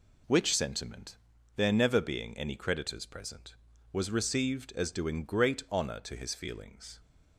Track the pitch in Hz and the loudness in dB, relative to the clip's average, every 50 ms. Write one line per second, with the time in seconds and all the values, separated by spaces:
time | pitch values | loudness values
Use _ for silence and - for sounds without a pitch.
0 | _ - - _ - - 127 170 - - - - 80 69 - - - 58 - - | _ -20 -20 _ 0 4 4 4 4 4 0 2 0 -2 -2 -6 -8 -8 -12 -14
1 | - - - _ _ _ _ - _ _ _ - 104 104 104 110 123 123 123 110 | -16 -18 -18 _ _ _ _ -20 _ _ _ 2 4 6 6 6 6 6 6 4
2 | 80 - 67 60 57 60 - - 76 73 67 - - 92 87 78 69 - 55 57 | 2 2 -4 -4 -4 -8 -8 -6 -4 -4 -6 -4 -2 -2 -2 -2 -2 -6 -8 -10
3 | - - - - - - - - - - - - - - - - - - - 98 | -12 -12 -14 -12 -12 -12 -14 -14 -18 -20 -20 -20 -20 -20 -20 -20 -20 -4 -2 -2
4 | 95 98 107 113 110 - - 135 131 131 135 131 123 - - - 90 82 - - | -2 0 0 0 0 0 0 0 0 0 -2 -4 -8 -10 -4 -2 -2 -2 0 -2
5 | 80 80 78 82 78 - 101 107 120 131 135 - - - 101 92 80 65 57 53 | -2 0 -2 -2 -4 -2 4 4 4 4 4 -2 -6 -2 0 0 0 -2 -6 -8
6 | - - - 60 64 - - - - 60 58 53 50 - - - - - - - | -8 -10 -10 -8 -8 -8 -8 -8 -8 -8 -8 -10 -12 -16 -18 -18 -18 -18 -18 -20
7 | - _ _ - _ _ _ | -20 _ _ -20 _ _ _